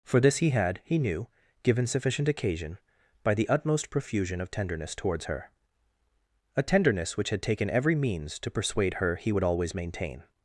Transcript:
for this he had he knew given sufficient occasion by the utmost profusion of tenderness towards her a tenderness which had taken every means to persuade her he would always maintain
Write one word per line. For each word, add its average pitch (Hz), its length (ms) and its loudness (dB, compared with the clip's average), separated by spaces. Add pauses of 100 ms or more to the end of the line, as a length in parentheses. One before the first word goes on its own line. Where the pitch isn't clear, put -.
for - 160 4
this 139 180 6
he 165 120 2
had 95 340 0
he 165 140 0
knew 107 300 0 (360)
given 123 240 4
sufficient 135 400 0
occasion 85 520 -2 (440)
by 107 100 4
the 104 140 2
utmost 151 420 0
profusion 92 520 -2
of 92 100 -6
tenderness 87 440 -4
towards 85 320 -2
her 67 260 -6 (1040)
a 156 60 2
tenderness 143 560 2
which 104 120 -2
had 101 120 -2
taken 104 280 -2
every 147 260 2
means 92 440 -4
to - 100 -6
persuade 101 440 0
her 87 220 0
he 107 160 -2
would 98 140 2
always 87 300 0
maintain 85 500 -8 (200)